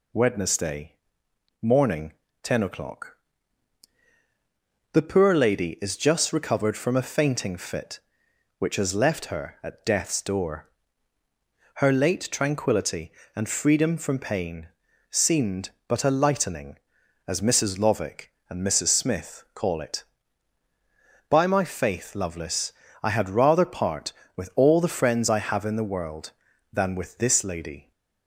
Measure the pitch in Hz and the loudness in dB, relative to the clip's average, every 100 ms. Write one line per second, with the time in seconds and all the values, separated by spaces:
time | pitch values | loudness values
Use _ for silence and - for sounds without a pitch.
0 | _ 107 123 101 92 - 82 73 78 _ | _ 2 2 2 -2 -2 -2 -6 -12 _
1 | _ _ _ _ _ _ 113 131 131 78 | _ _ _ _ _ _ 2 4 4 0
2 | 78 _ _ _ - 120 95 - 69 - | -6 _ _ _ -2 -2 -2 -6 -10 -12
3 | - _ _ _ _ _ _ _ - _ | -18 _ _ _ _ _ _ _ -20 _
4 | _ _ _ _ _ _ _ _ _ 165 | _ _ _ _ _ _ _ _ _ 0
5 | 151 190 196 165 117 98 85 - 98 - | 4 4 6 6 4 2 -4 -4 -8 0
6 | 143 165 - 156 - 110 107 104 - 127 | 2 2 0 -2 -2 0 0 -2 0 0
7 | 123 - 147 123 101 87 - 85 - - | 0 0 0 0 -4 -8 -8 -8 -8 -18
8 | _ _ _ _ _ _ 92 - 95 101 | _ _ _ _ _ _ -2 0 -2 2
9 | 139 160 - 82 71 - 85 - - 101 | 0 0 -8 -8 -8 -12 -14 -6 -2 -2
10 | 87 - - 98 85 78 - _ _ _ | -2 -6 -2 -2 -2 -6 -14 _ _ _
11 | _ _ _ _ _ _ _ - 139 135 | _ _ _ _ _ _ _ 0 2 4
12 | 147 190 - - 139 147 - 104 - 87 | 2 0 -6 -4 -2 0 2 0 0 -6
13 | 82 _ - - 110 - 151 151 160 160 | -10 _ -12 -8 -6 0 2 4 2 0
14 | - 135 - 101 87 82 82 _ _ _ | -2 -4 -2 -4 -4 -10 -16 _ _ _
15 | _ - - 165 107 92 - _ _ 120 | _ 0 2 2 2 -2 -8 _ _ 0
16 | 139 135 147 135 - 80 69 - _ _ | 2 4 2 2 -4 -6 -12 -18 _ _
17 | _ _ - 87 104 - 107 95 110 101 | _ _ -8 0 2 2 0 2 2 2
18 | 78 - - _ _ 90 95 - 87 - | -4 -10 -20 _ _ -4 0 0 2 0
19 | 131 92 - - _ - 101 80 73 - | 0 -4 -6 -18 _ -4 -2 -2 -6 -10
20 | - _ _ _ _ _ _ _ _ _ | -12 _ _ _ _ _ _ _ _ _
21 | _ _ _ 151 180 190 175 - 120 90 | _ _ _ 4 4 2 0 -2 -2 -2
22 | - 101 90 85 82 - - _ - - | -8 -6 -6 -6 -6 -6 -6 _ -20 -6
23 | 110 117 95 101 139 165 175 - 95 76 | -2 0 0 4 4 4 0 0 -2 -2
24 | - - _ - 92 - 139 165 170 - | -10 -16 _ -12 -4 4 6 6 2 0
25 | 127 117 117 107 - 104 107 107 110 95 | 2 2 2 0 0 -2 -2 -4 -4 -4
26 | 80 78 - _ _ _ _ - 95 92 | -6 -10 -14 _ _ _ _ -4 -2 -4
27 | 87 - 120 - 98 87 76 73 _ _ | -8 -2 0 2 0 -8 -10 -14 _ _
28 | _ _ | _ _